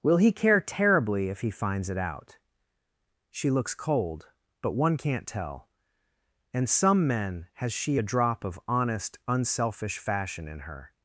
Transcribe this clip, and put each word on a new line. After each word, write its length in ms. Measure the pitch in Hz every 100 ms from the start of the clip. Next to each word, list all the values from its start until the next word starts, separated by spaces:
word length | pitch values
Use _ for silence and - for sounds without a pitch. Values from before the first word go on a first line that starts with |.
Will 140 | 143 170
he 140 | 220
care 280 | - 220 202
terribly 680 | - - 202 185 107 101 95
if 120 | 98
he 100 | 117
finds 380 | - 104 98 92
it 80 | 92
out? 400 | 90 71 - - _ _ _ _ _ _ _ _ _
She 220 | - 143
looks 240 | 131 -
cold, 540 | - - 143 87 80 - _ _ _
but 100 | 110
one 260 | 101 160 160
can't 320 | 147 127 -
tell, 420 | 110 80 67 _ _ _ _ _ _ _ _ _
and 160 | 127 127
some 360 | - 190 196 156
men 420 | 117 101 87 85
has 180 | - 123
she 260 | - - 139
a 60 |
drop 420 | 104 123 120 113
of 160 | 98 87 -
honest, 500 | 123 120 110 - - -
unselfish 720 | 127 120 - 117 104 107 -
fashion 500 | - 101 92 - 78
in 120 | 76
her?" 320 | 76 71 67 _